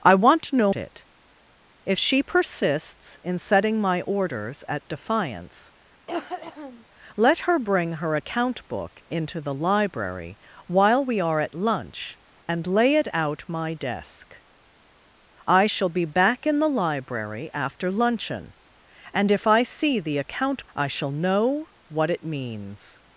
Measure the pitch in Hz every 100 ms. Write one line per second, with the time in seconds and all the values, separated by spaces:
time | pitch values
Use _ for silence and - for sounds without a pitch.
0 | 185 190 233 320 - 262 202 - - -
1 | - _ _ _ _ _ _ _ - 190
2 | - 262 - 359 359 - 185 143 - -
3 | - - 170 180 - 196 214 220 202 180
4 | - 202 180 120 107 143 - 147 _ 160
5 | - 226 165 95 90 - - _ _ _
6 | - 339 - 349 330 302 277 240 - _
7 | - - 233 330 - 339 208 190 170 165
8 | 165 151 - 240 247 233 - 107 85 -
9 | _ 165 156 170 143 139 170 208 202 127
10 | 95 92 85 104 - - - 180 202 254
11 | 262 220 165 156 147 160 220 185 82 -
12 | - - _ _ - 170 170 196 254 302
13 | 254 165 151 151 - 165 160 160 131 98
14 | - - - - _ _ _ _ _ _
15 | _ _ _ _ - 185 208 - 185 170
16 | 165 180 190 247 302 294 311 262 170 143
17 | 127 120 107 107 151 147 135 - 185 196
18 | 240 233 - 113 76 - _ _ _ -
19 | - 185 202 202 220 220 247 - 302 240
20 | 156 143 - - 269 277 - - 139 -
21 | 143 147 185 196 233 285 320 _ _ 156
22 | 156 175 160 147 127 110 101 107 - -
23 | _